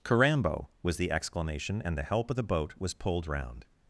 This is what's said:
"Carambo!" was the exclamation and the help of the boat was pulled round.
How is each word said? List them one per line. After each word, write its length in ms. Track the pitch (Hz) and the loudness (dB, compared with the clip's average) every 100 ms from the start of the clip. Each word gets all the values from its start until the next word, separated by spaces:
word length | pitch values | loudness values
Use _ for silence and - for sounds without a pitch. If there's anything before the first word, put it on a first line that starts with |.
"Carambo!" 640 | - 117 135 151 87 71 69 _ | 2 4 6 4 2 -2 -8 _
was 160 | 87 82 | -2 0
the 140 | 87 | 0
exclamation 720 | 78 - 87 78 76 - 101 | 0 -2 -4 -2 -4 -4 -4
and 180 | 87 76 | -2 -4
the 60 | |
help 280 | 71 107 117 | 0 -2 0
of 60 | 120 | -2
the 60 | |
boat 320 | 107 85 76 - | 0 0 0 -4
was 160 | 92 | -6
pulled 320 | - 101 87 78 | -2 -2 -2 -2
round. 380 | 71 62 62 - _ | -4 -4 -10 -18 _